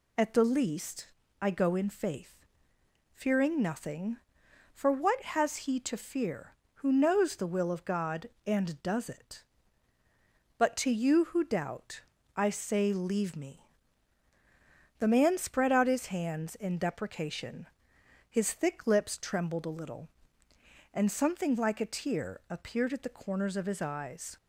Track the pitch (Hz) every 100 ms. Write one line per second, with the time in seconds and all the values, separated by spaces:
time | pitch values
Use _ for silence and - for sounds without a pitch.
0 | _ - 220 240 233 269 214 156 - -
1 | - _ _ _ 202 180 180 180 202 -
2 | 208 135 - - _ _ _ _ _ _
3 | _ _ 262 262 277 330 185 151 156 151
4 | 202 233 _ _ _ - _ - 277 269
5 | 349 523 - 311 302 - - 262 - 220
6 | - 269 208 131 - _ _ _ 277 269
7 | 302 392 349 - 180 185 175 175 - 175
8 | 160 160 240 _ - 208 180 151 175 226
9 | 226 131 _ - _ _ _ _ _ _
10 | _ _ _ _ _ _ 233 - 269 220
11 | 254 320 320 339 302 190 143 127 _ -
12 | _ _ _ - 208 202 - 208 202 196
13 | 180 202 196 160 139 - _ _ _ _
14 | _ _ _ _ _ _ _ _ _ _
15 | 220 240 302 370 - - 262 254 254 254
16 | - 185 170 160 160 - 190 175 175 -
17 | 208 - 151 - - - - _ _ _
18 | _ - _ 233 214 - 339 - - 208
19 | 208 - - 185 170 165 160 160 151 120
20 | 165 _ _ _ _ _ _ - _ -
21 | 202 - 294 359 330 233 220 214 220 -
22 | 294 175 92 92 _ 175 - 233 247 269
23 | 247 - - 190 196 190 185 190 156 147
24 | 139 151 - -